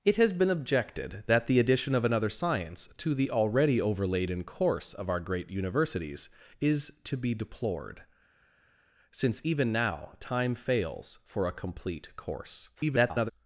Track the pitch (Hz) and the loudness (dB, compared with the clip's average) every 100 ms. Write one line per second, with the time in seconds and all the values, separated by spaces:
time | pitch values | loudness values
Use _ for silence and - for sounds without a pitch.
0 | 202 208 226 180 185 170 127 131 110 - | 2 4 2 4 2 2 2 0 0 -8
1 | - 98 - 117 - 127 117 127 - 127 | -8 -8 2 2 6 4 6 4 2 2
2 | 117 117 107 - 175 127 82 87 - - | 2 2 0 -2 -2 -2 -4 -10 -14 -6
3 | 160 135 135 123 107 120 151 120 107 95 | -2 0 0 2 2 4 4 4 2 0
4 | 98 92 90 90 87 - 180 85 - - | 0 2 0 -2 -6 0 0 0 -6 -6
5 | 92 90 85 90 - 95 95 113 156 92 | -2 -2 -2 -4 -4 -4 -2 0 0 -2
6 | 78 71 - - - - 147 147 - _ | -4 -8 -12 -14 -20 -2 0 0 -4 _
7 | - 131 123 110 107 - 113 82 53 - | -8 -4 -2 -4 -6 -4 -4 -2 -6 -14
8 | - _ _ _ _ _ _ _ _ _ | -20 _ _ _ _ _ _ _ _ _
9 | _ - 127 110 160 147 120 113 117 76 | _ -2 0 0 -2 0 0 2 0 -4
10 | - - - 123 123 120 - 123 82 - | -12 -16 -4 0 0 -2 0 0 0 -6
11 | - - _ 107 90 - 92 90 95 82 | -10 -14 _ -2 -2 -2 -8 -6 -6 -6
12 | - - - 71 - - - _ 151 127 | -10 -12 -10 -8 -8 -10 -12 _ 0 2
13 | 120 - 113 _ | 2 2 -2 _